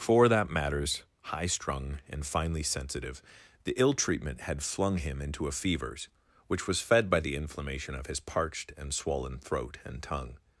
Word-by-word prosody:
For 120 Hz, +1 st, +9 dB
that 110 Hz, -2 st, +5 dB
matters, 70 Hz, -2 st, 0 dB, 0.2 s
high 85 Hz, +5 st, -4 dB
strung 70 Hz, -4 st, -1 dB
and 75 Hz, +2 st, -6 dB
finely 80 Hz, +2 st, 0 dB
sensitive, 65 Hz, -3 st, -2 dB, 0.4 s
the -, -, -1 dB
ill 135 Hz, +2 st, +7 dB
treatment 135 Hz, -, 0 dB
had 70 Hz, +1 st, -4 dB
flung 95 Hz, +4 st, +1 dB
him 75 Hz, -5 st, -4 dB
into 75 Hz, +2 st, -4 dB
a 70 Hz, -, -2 dB
fevers, 80 Hz, +4 st, -2 dB, 0.4 s
which -, -, -1 dB
was 95 Hz, -1 st, +2 dB
fed 115 Hz, -1 st, +6 dB
by 90 Hz, -2 st, +6 dB
the 75 Hz, -3 st, -2 dB
inflammation 70 Hz, -2 st, -6 dB
of -, -, -8 dB
his -, -, -2 dB
parched -, -, -3 dB
and 75 Hz, -1 st, -4 dB
swollen 65 Hz, 0 st, -2 dB
throat -, -, -4 dB
and 60 Hz, -, -10 dB
tongue. 65 Hz, -4 st, -6 dB
75 Hz, 175 wpm, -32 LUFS, 70-90 Hz, 0.4 s, For